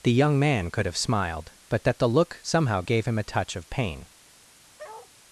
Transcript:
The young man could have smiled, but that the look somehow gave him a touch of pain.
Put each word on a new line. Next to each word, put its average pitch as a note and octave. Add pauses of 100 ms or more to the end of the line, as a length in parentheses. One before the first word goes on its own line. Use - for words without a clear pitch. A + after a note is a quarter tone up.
The B2+
young C#3
man B2
could G2
have F2
smiled, E2+ (180)
but A#2+
that -
the B2+
look C#3+
somehow B2
gave A2+
him A2+
a G#2
touch -
of F2+
pain. D#2+ (1200)